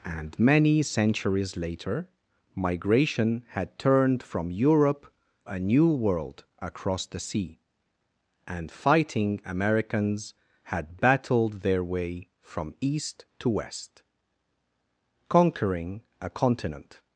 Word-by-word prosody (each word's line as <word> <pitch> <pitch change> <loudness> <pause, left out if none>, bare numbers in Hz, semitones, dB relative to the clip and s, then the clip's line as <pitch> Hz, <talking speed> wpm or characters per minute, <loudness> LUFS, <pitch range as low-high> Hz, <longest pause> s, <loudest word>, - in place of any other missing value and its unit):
And 80 -2 -9
many 150 +5 +6
centuries 105 -8 0
later, 85 -1 -5 0.5
migration 110 - +1
had - - -6
turned 130 -1 +3
from 85 0 -6
Europe 145 - +3 0.3
a 95 -2 -8
new 125 - +4
world 95 - -2
across 95 -2 -5
the - - -11
sea, 85 -7 -5 0.9
and 85 -4 -8
fighting 135 - +2
Americans 105 +2 -1 0.3
had 85 +4 -7
battled 120 -5 +3
their 95 -2 +1
way 90 0 -6
from 75 0 -9
east 145 +3 -4
to - - -1
west, - - -6 1.3
conquering 105 - +2 0.2
a - - -7
continent. 110 - -3
105 Hz, 100 wpm, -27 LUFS, 90-130 Hz, 1.3 s, many